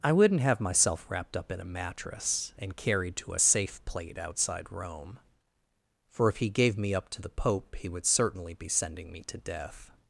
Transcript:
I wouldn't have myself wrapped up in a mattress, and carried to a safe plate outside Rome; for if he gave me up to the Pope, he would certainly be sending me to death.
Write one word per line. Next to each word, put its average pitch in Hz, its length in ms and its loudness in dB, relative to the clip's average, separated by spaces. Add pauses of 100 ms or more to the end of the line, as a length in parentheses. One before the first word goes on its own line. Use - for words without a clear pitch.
I 147 100 4
wouldn't 196 280 6
have 127 180 4
myself 90 500 4
wrapped 90 280 -4
up 87 140 -6
in 90 80 -4
a 90 60 -10
mattress, - 920 -4
and 95 200 -8
carried 92 400 0
to - 180 -8
a 90 60 -2
safe - 480 2
plate 85 320 -6
outside 87 520 -4
Rome; 90 480 -10 (920)
for 117 180 4
if 104 100 2
he 110 120 2
gave 120 260 4
me 101 180 0
up 95 160 -2
to - 120 -10
the - 80 -8
Pope, - 460 -2
he - 120 -6
would 87 160 -8
certainly 90 500 0
be 82 140 -12
sending 82 440 -4
me 82 120 -12
to - 140 -10
death. - 520 -10 (200)